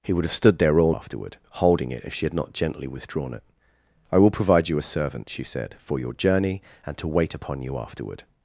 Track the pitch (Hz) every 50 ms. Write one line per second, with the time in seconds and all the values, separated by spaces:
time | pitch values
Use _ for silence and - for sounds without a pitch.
0 | _ - 92 85 82 80 - - - 113 90 - 85 78 76 82 82 80 82 -
1 | - - - 55 50 50 - _ _ _ - - 90 87 87 - 67 62 64 58
2 | - - - - 82 78 76 80 76 - - - 85 78 - - 69 67 65 65
3 | - - - 80 71 64 60 55 _ _ _ _ _ _ _ _ _ _ _ _
4 | _ _ - 92 98 107 - - 104 95 92 85 82 85 80 73 73 - - 80
5 | 76 69 65 62 - - - - - - - 65 55 - - - _ - 71 65
6 | 62 62 62 - - 95 95 95 98 95 95 95 _ - - _ _ 73 73 -
7 | - 80 76 87 82 80 - - - - 71 67 64 65 67 62 57 - - -
8 | 57 50 50 - - _ _ _